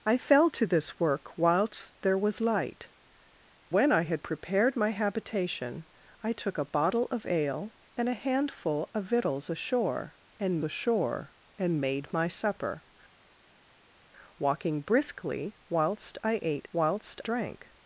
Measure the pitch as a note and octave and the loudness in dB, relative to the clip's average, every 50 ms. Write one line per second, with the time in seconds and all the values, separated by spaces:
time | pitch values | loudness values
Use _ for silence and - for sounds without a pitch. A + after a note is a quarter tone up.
0 | _ G#3+ A#3 B3+ - - C#4 C#4 E4 D#4+ - - A#3 E3+ F#3 D#3+ - - - - | _ 2 0 0 4 6 6 8 8 4 4 2 2 4 4 2 2 0 -2 0
1 | E3+ D#3 C#3 C#3 - - - - E3+ E3+ E3+ F#3 G#3 A3 - - - - - - | 2 2 2 0 -4 -14 -4 2 4 4 4 4 2 0 -2 -6 -8 -8 -10 -2
2 | - F#3+ F#3+ F#3+ G3+ G#3 G#3 - A3+ A3+ A3+ F#3+ C#3 A#2+ - - - - - - | 0 0 2 2 0 0 0 0 -2 0 0 0 -2 -4 -6 -12 -18 -18 -18 -20
3 | - - - - - - - - - - - - - - E3+ F#3+ B3+ D4+ A3+ E3 | -20 -20 -20 -20 -20 -20 -20 -20 -20 -20 -20 -20 -8 0 2 4 6 6 4 4
4 | E3+ D3 E3+ D3+ - - D#3+ - - - F#3+ G3 A3 C4 B3 A#3 G#3 G#3+ G#3+ G3 | 2 0 -2 -4 -2 -6 -6 -6 -4 0 2 4 4 2 2 2 0 0 0 0
5 | A3 G3+ G3 A3 - - - G3+ F3+ F3 - - C3+ A#2+ B2+ D3+ E3 - - - | -2 0 0 -2 -6 -2 -2 -2 -2 -2 -4 -6 -6 -6 -8 -10 -12 -14 -20 -20
6 | - - - - - A3+ A3+ - - G#3 F3+ - C#3+ - - D3 D3+ F3+ A3 A#3 | -20 -20 -16 -6 -4 -4 -4 -2 -4 -4 -2 -2 -4 -2 0 2 2 2 2 0
7 | B3 - - A3+ - - F3+ D#3+ D3 C#3+ C3+ D3 F#3+ A3 - - - - - - | 0 0 -4 -4 -2 -2 0 0 0 0 -2 -4 -6 -8 -12 -18 -20 -12 -4 -2
8 | A#3 B3 B3 G#3 - C4+ B3+ C4+ D4 C#4 - - - E3 D3+ D3 - - - A3 | -2 -2 -2 -2 -2 0 0 0 0 -2 -4 -4 -2 -2 0 0 -2 -2 -4 -6
9 | F#3+ F#3+ A#3 A#3+ - E3+ C3+ C#3+ - - E3 - - - B3+ B3 A3 D#3 B2+ A#2+ | -2 0 0 0 2 0 -2 -2 -2 -4 -6 -6 -2 -2 0 0 2 0 0 -2
10 | - C3+ - - - - - - G3+ F#3 F3+ D#3+ D#3+ D3+ - - - A#3+ A#3 G#3 | -6 -8 -12 -20 -20 -20 -8 -4 -2 0 0 0 -2 -2 -4 -2 0 0 2 2
11 | D#3 A#2 A#2+ - - - - - - - - - F#3+ F3 E3+ D3+ C3+ C3+ C3+ C#3 | 2 0 0 -4 -6 -10 -16 -20 -20 -20 -6 -4 0 0 0 0 0 0 -2 -2
12 | C#3+ - - E3 E3 E3+ - - - G#3 G3 - - G2+ - D#3 - - - - | -4 -2 -2 0 0 0 -2 -2 -2 -2 -2 -2 -4 -4 -4 -6 -12 -20 -20 -20
13 | - - - - - - - - - - - - - - - - - - - - | -20 -20 -20 -20 -20 -20 -20 -20 -20 -20 -20 -20 -20 -20 -20 -20 -20 -20 -20 -20
14 | - - - - - - - - D3 C#3 C#3+ - - E3+ D3+ D3 C#3+ - G#3+ C4+ | -20 -20 -20 -20 -20 -20 -8 -2 0 0 0 0 0 -2 -2 -2 0 2 2 2
15 | D4 - - - - D3+ C#3 B2+ C#3+ G3+ - - - - E3+ E3 D#3 E3 G#3 - | 2 0 -6 -6 -6 -4 -4 -4 -6 -8 -10 -14 -8 -2 0 2 2 0 0 -4
16 | - - - - - A3 A3+ G#3 - E3 D3 C#3 - - - E3+ D#3+ D#3 F#3 G#3+ | -8 -12 -10 -4 -2 -2 -2 0 0 -2 -2 -4 -6 -6 -2 0 2 2 0 -2
17 | - - - - - - A3+ B3 G3+ A2 - - - - - - - | -6 -10 -12 -8 -4 -4 -2 -2 -2 -4 -8 -12 -16 -20 -20 -20 -20